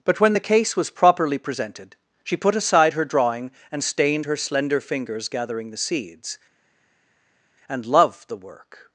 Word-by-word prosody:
But 180 - +1
when 215 0 +6
the 205 - +2
case 220 +2 +2
was - - -1
properly 170 -5 +4
presented, 110 -8 -9 0.3
she 175 - -3
put 200 +2 +1
aside 165 -7 +4
her 160 +1 -2
drawing 125 -3 -1 0.2
and 145 -1 -6
stained 150 +2 0
her 150 0 -3
slender 140 -1 -1
fingers 110 -6 -6
gathering 115 -2 -7
the 110 - -16
seeds, - - -5 1.3
and - - -7
loved - - +3
the - - -9
work. - - -21
145 Hz, 160 wpm, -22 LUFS, 120-175 Hz, 1.3 s, when